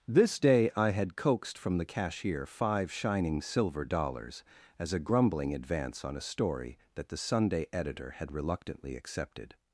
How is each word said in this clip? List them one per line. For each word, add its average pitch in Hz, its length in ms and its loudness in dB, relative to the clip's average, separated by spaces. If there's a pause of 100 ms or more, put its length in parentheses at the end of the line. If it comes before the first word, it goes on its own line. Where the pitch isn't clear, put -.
This 190 320 6
day 123 400 6
I 107 140 4
had 98 240 0
coaxed - 420 0
from 92 180 0
the 85 80 2
cashier 85 600 -4
five 104 440 0
shining 87 520 0
silver 78 420 -2
dollars 65 600 -4 (340)
as 85 160 -4
a 87 60 0
grumbling 80 540 2
advance 67 520 -4
on 71 100 -6
a 69 60 -8
story 65 560 -4 (160)
that - 160 -10
the 80 80 -8
Sunday 95 560 0
editor 69 380 -4
had 71 200 -10
reluctantly 73 640 -6
accepted. - 600 -10 (180)